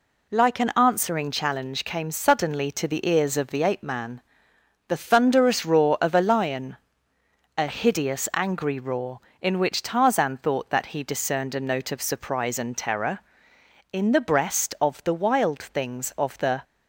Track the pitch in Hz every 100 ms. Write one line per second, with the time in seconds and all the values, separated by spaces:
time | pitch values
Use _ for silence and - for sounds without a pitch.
0 | _ _ _ 214 247 240 240 - 247 214
1 | - 160 147 139 151 139 131 131 - 170
2 | 160 156 - 277 165 147 139 - 156 156
3 | 175 165 147 143 131 143 170 202 147 123
4 | 117 123 _ _ _ _ _ _ _ 165
5 | - 233 247 262 254 - 165 160 147 151
6 | 165 180 190 226 165 135 131 - _ _
7 | _ _ _ _ _ - 147 - 240 170
8 | 139 135 - - 190 185 151 135 127 127
9 | 127 127 _ _ 185 185 185 - - 233
10 | 262 202 139 131 151 135 - 143 - 151
11 | 135 143 - 135 135 135 135 131 - 139
12 | - 139 - 131 120 127 120 120 - 107
13 | 113 190 _ _ _ _ _ _ _ 190
14 | 208 294 240 147 160 165 - - 147 -
15 | - 165 202 269 196 143 - 147 127 123
16 | 131 - 139 - 139 131 - _